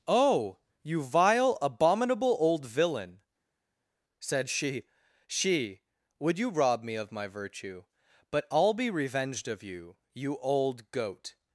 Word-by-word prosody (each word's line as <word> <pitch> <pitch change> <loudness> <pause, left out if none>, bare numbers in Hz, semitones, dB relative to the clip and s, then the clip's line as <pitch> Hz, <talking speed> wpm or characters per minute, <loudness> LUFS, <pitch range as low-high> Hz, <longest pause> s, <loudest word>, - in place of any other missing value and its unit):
"Oh! 235 - +4 0.2
You 160 0 -3
vile 200 - +5
abominable 225 - +3
old 160 -2 +2
villain," 115 - -1 1.0
said 130 -2 -2
she 135 -5 -2 0.4
she, 130 - 0 0.4
"would 170 +6 -1
you 250 +2 0
rob 120 - +2
me 115 -1 -7
of 110 -2 -6
my 105 -2 -7
virtue? 100 -2 -11 0.5
But 150 0 -1
I'll 195 +8 +5
be 245 +2 -1
revenged 135 - -3
of 105 -2 -7
you, 90 -1 -13 0.2
you 140 +3 -5
old 135 -4 -2
goat! - - -6
135 Hz, 130 wpm, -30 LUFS, 110-170 Hz, 1.0 s, vile